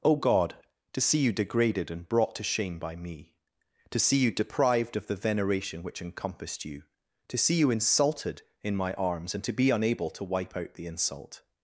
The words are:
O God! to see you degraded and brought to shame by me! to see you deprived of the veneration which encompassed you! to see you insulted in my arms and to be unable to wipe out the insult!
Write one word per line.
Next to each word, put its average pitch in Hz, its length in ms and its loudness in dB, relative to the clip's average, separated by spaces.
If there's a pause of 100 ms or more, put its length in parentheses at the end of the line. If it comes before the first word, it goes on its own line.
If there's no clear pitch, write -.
O 156 120 6
God! 107 400 4 (380)
to 131 80 -2
see - 160 2
you 135 120 4
degraded 101 600 2
and 85 180 -8
brought 113 280 2
to - 60 -8
shame 92 360 -4
by 82 180 -6
me! 85 400 -12 (540)
to 120 100 0
see - 160 2
you 127 160 4
deprived 120 640 0
of 101 120 -4
the 104 60 -2
veneration 98 680 0
which - 180 -8
encompassed - 640 -8
you! 73 200 -10 (440)
to - 80 -6
see 170 200 2
you 151 140 4
insulted 117 720 0 (200)
in 101 160 -2
my 92 160 -2
arms 87 400 -2
and 101 100 -6
to 120 80 -2
be 127 180 4
unable 110 420 0
to - 120 -8
wipe 92 320 -2
out 87 200 -6
the 85 100 -10
insult! 82 560 -8 (220)